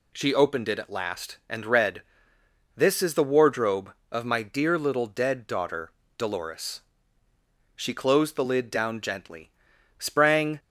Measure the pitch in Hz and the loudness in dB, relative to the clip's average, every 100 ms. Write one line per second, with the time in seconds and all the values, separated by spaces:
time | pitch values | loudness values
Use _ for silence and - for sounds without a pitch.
0 | _ - 139 131 143 131 107 104 - 98 | _ -4 0 4 4 2 -4 -6 -6 -6
1 | 90 90 - - _ 113 107 120 104 95 | -6 -8 -12 -16 _ -10 2 4 4 -2
2 | _ _ _ _ _ _ _ - 170 - | _ _ _ _ _ _ _ 0 2 2
3 | 180 151 139 147 151 123 110 98 95 _ | 0 0 4 6 6 4 0 0 -6 _
4 | _ 117 120 117 104 139 156 170 143 123 | _ -8 -2 -4 -4 -4 0 0 0 -2
5 | 117 101 131 131 110 104 87 82 82 _ | -4 -2 -2 -2 -6 -6 -4 -8 -10 _
6 | _ - 113 98 82 80 - - _ _ | _ -8 -6 -4 -8 -10 -12 -14 _ _
7 | _ _ _ _ _ _ _ - - 123 | _ _ _ _ _ _ _ -10 -8 -4
8 | 135 143 156 - 131 127 117 113 113 113 | 2 4 2 -2 0 0 -2 -4 -4 -4
9 | 104 98 - 82 78 _ _ _ _ _ | -6 -8 -10 -20 -20 _ _ _ _ _
10 | - - 151 156 151 151 _ | -4 2 4 4 0 -6 _